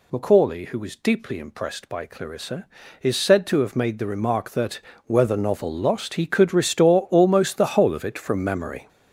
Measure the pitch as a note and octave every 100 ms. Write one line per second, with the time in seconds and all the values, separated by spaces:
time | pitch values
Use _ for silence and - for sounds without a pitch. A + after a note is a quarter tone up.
0 | _ B2+ - G#3 B2+ E2+ F#2 A#2 G2+ -
1 | - A3+ - F#2 D2+ - - - - F2
2 | D#2+ - D#2+ E2 - C3+ - - - -
3 | C3 B2 - G3 F#3+ E3 A#2+ B2 A#2+ A2
4 | G#2 G2+ A2+ A2+ - - A#2 - - -
5 | _ A#2 A#2+ G#2 G2+ G2 F2 D#2+ A#2+ A3
6 | - - E3 - F#3+ F3+ D#3 - E3 F3+
7 | - E3+ F#3 F#3+ F#3 - F3+ - C#3+ D2+
8 | G2+ - - G2 F#2+ F#2 D2+ C2+ - _
9 | _